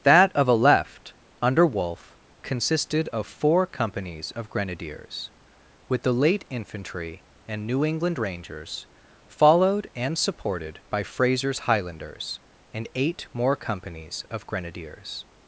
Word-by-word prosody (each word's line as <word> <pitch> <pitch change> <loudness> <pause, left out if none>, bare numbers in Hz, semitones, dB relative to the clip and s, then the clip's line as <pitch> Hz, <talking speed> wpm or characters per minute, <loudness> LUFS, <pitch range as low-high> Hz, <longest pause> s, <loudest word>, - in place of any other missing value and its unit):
That 180 +7 +9
of 140 -2 +3
a 125 - +7
left, 135 +6 +4 0.3
under 130 +8 +6
Wolfe, 85 - -4 0.3
consisted 155 +5 0
of 110 -3 -4
four 170 +5 +3
companies 95 - -5
of 115 -1 -9
grenadiers, 85 -6 -6 0.6
with 125 -2 0
the 125 - +2
late 155 +11 +3
infantry 95 -8 -8 0.2
and 105 0 -6
New 130 +5 +1
England 160 +2 -1
rangers, 85 -3 -6 0.4
followed 185 +7 +5
and 130 +7 -2
supported 90 - -2
by - - -1
Fraser's 130 +2 +1
Highlanders 90 -9 -2 0.3
and 110 +1 -6
eight 145 +7 -1
more 125 +4 +1
companies 85 - -7
of - - -7
grenadiers. 85 -3 -8
125 Hz, 125 wpm, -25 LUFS, 95-150 Hz, 0.6 s, That